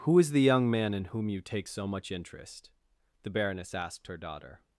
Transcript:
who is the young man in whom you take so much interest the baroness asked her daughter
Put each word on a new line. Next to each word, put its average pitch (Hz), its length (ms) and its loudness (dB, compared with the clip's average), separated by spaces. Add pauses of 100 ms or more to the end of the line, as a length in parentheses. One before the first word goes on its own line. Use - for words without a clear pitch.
who 165 160 6
is 160 140 6
the 143 100 4
young 131 260 6
man 110 280 2
in 95 100 -4
whom 107 240 -6
you 98 120 -4
take 101 280 -8
so 101 180 -8
much 98 240 -6
interest - 640 -12 (520)
the 110 60 -8
baroness 95 440 -2
asked 87 340 -8
her 90 80 -10
daughter 78 460 -14 (160)